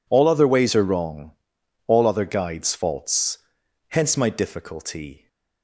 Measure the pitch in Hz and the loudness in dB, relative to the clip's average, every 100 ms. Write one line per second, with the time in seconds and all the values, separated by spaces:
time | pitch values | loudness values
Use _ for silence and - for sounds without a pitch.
0 | _ 123 151 156 143 127 123 113 98 92 | _ 4 4 4 4 4 4 2 2 -2
1 | 82 76 76 _ _ _ _ _ - 113 | -4 -10 -18 _ _ _ _ _ 2 4
2 | 117 101 95 104 87 82 - - 87 69 | 4 0 -2 -4 -4 -6 -8 -4 -6 -6
3 | - - - - _ _ _ _ _ 160 | -6 -4 -4 -8 _ _ _ _ _ -2
4 | 156 - 117 - 92 - - 80 - 80 | -2 0 -2 -2 -6 -6 -12 -12 -12 -12
5 | 73 67 _ _ _ _ | -14 -16 _ _ _ _